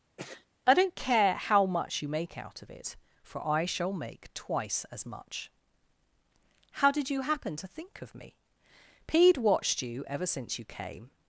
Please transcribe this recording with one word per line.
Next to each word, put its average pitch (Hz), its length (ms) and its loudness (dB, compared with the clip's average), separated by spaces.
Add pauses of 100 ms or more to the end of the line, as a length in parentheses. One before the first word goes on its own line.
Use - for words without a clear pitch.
(680)
I 262 60 8
don't 359 220 4
care 220 400 4
how 202 300 4
much 180 360 -2
you 147 60 -6
make 156 300 -4
out 110 240 -12
of - 100 -16
it, - 240 -12 (260)
for - 240 -10
I 156 200 2
shall 180 260 -4
make 120 420 -10
twice - 560 -4
as - 160 -12
much." - 460 -12 (1200)
"How 285 180 4
did 277 180 -2
you 269 140 -2
happen 254 360 -4
to 185 100 -12
think - 340 -14
of - 140 -14
me?" - 180 -18 (720)
"Pede 349 300 8
watched 220 460 2
you 120 240 -6
ever 143 180 -4
since - 340 -6
you 110 60 -10
came. 95 460 -12 (180)